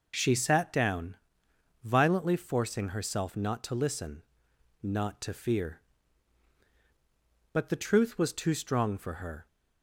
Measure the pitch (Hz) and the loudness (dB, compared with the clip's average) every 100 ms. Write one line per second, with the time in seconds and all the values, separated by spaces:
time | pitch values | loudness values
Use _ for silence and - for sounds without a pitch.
0 | _ - - 123 - 156 175 143 113 90 | _ -2 2 2 4 2 4 2 2 0
1 | 85 - _ _ _ _ _ _ 110 127 | -6 -12 _ _ _ _ _ _ 2 4
2 | 151 185 165 175 - 127 113 - 98 104 | 6 4 2 -2 0 -2 0 -4 -4 -4
3 | - 107 92 107 104 117 - 123 143 - | -4 -4 -2 -2 -2 -4 -4 -2 -2 -2
4 | 78 73 _ _ _ _ _ _ 101 104 | -8 -12 _ _ _ _ _ _ -4 -2
5 | 104 - - 95 - 110 85 78 _ _ | -2 -4 -10 -6 -2 -2 -2 -8 _ _
6 | _ _ _ _ _ _ _ _ _ _ | _ _ _ _ _ _ _ _ _ _
7 | _ _ _ _ _ 156 151 156 - 208 | _ _ _ _ _ -4 -2 -6 2 4
8 | 226 - 160 - 165 151 - 127 110 98 | 4 0 -2 0 -2 -2 -2 0 0 -2
9 | - 82 87 80 - _ _ _ | -8 -8 -10 -12 -16 _ _ _